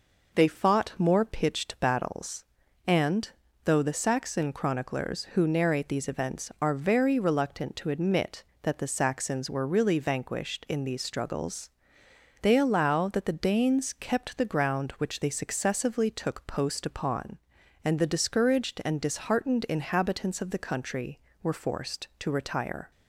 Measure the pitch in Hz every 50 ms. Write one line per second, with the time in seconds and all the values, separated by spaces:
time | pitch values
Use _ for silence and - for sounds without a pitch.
0 | _ _ _ _ _ _ _ - 160 156 - - - 190 202 220 - - - -
1 | 175 170 180 202 226 - - - - 151 - - - - - _ - 127 127 123
2 | - - - - - - - - _ _ _ _ _ _ _ _ _ - 180 165
3 | 147 147 175 220 226 - - _ _ _ _ _ _ - 160 151 143 147 147 -
4 | - 214 233 262 - - - 185 156 143 139 - - 143 135 123 127 - - 131
5 | - - - - - - - 196 170 156 160 165 170 170 156 143 139 - 143 139
6 | - - 135 - 135 131 - - - - - _ 151 151 147 139 143 190 214 247
7 | 262 269 277 254 196 175 151 143 143 139 - - 147 - - - - 170 143 151
8 | 165 190 196 160 - - - - - _ _ _ - 160 147 - 180 - - -
9 | 143 131 139 - - - 139 131 131 - - 135 131 135 170 214 233 214 170 151
10 | 131 151 135 131 123 - 117 123 - - - - - - 165 143 135 131 127 127
11 | - - - - 117 - - 76 - - - - - - _ _ _ _ _ -
12 | - - - - - _ _ _ - 202 233 269 285 254 214 175 156 143 147 160
13 | 180 196 - 196 - - 165 160 - 185 202 226 247 262 262 269 262 - - _
14 | - - 254 247 - - - - 254 214 - 151 143 139 135 135 139 135 - -
15 | 151 143 - - - 143 - - - - - - - 196 202 - - 247 220 -
16 | 220 220 - - - 143 - - _ - - - 143 143 - - - 151 - -
17 | - 135 120 - - - - - _ _ _ _ _ _ _ _ _ 160 165 151
18 | 170 156 170 160 - - - 226 233 254 262 262 240 - - - - 156 156 147
19 | - 147 - - - - 220 233 - 269 254 240 - - 160 156 143 - - 180
20 | 185 190 190 - - 190 180 - 196 180 - 185 - - 147 127 131 - - 131
21 | 123 139 143 _ _ _ _ _ - 160 160 - - 135 - 82 131 - - -
22 | - - _ _ - 156 143 139 - - - 139 120 - - - - - _ _
23 | _